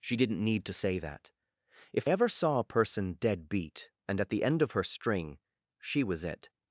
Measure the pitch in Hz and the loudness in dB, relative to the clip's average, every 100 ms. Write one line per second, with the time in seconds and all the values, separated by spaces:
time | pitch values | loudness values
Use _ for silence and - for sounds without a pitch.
0 | - 120 120 92 110 110 - 95 98 92 | -2 2 2 4 2 0 -2 -2 0 0
1 | 78 73 - _ _ _ _ - - - | -4 -10 -18 _ _ _ _ -20 -4 -2
2 | - 190 240 - 160 135 113 117 107 - | 0 2 2 2 2 2 2 2 2 0
3 | 95 80 117 95 78 101 78 - - _ | -4 0 0 0 -2 -4 -4 -12 -18 _
4 | - 98 101 110 120 160 139 101 90 - | -4 -2 0 0 0 2 2 0 -2 -2
5 | 120 98 78 71 _ _ _ _ - 147 | -2 -2 -4 -12 _ _ _ _ -4 -2
6 | 113 82 82 73 - _ _ | 0 -2 -4 -8 -14 _ _